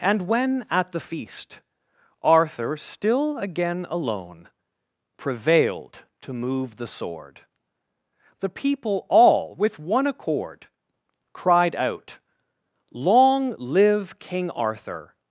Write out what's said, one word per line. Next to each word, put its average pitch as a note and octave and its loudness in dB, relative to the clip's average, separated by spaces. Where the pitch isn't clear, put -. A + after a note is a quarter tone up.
And G3 0
when B3 -2
at F3+ 0
the E3+ -2
feast - -10
Arthur D3+ 2
still C#4 -2
again F3+ -4
alone F#2 -6
prevailed A#2 0
to C#3 -12
move B2 -4
the A#2 -8
sword, D#2+ -10
the F#3+ -4
people A3 -2
all B2 6
with G#3 -2
one G#3 0
accord G#2+ -4
cried F3 4
out, A2 -4
"Long B3+ 2
live G3 0
King F3+ -6
Arthur! G#2+ -6